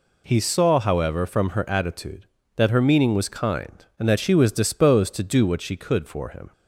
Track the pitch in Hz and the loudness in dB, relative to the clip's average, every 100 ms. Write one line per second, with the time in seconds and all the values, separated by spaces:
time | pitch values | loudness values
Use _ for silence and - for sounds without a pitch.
0 | _ _ - 120 - - 170 151 104 90 | _ _ -2 0 0 0 2 2 2 0
1 | 80 80 87 110 95 107 - 98 87 - | 0 -2 -2 -2 -2 -4 -4 -4 -4 -8
2 | - 82 _ _ _ - 110 123 131 151 | -14 -16 _ _ _ -2 0 2 2 4
3 | 127 101 98 - 113 78 - - _ _ | 4 0 -2 -6 -4 -4 -8 -20 _ _
4 | 113 107 - 185 117 - 107 - 151 120 | 0 0 2 4 4 2 -4 2 4 4
5 | 95 - 95 135 98 87 - 92 - 110 | 2 -4 -2 0 2 -2 -6 -12 -4 -4
6 | 76 73 62 - 50 _ | -4 -12 -12 -14 -20 _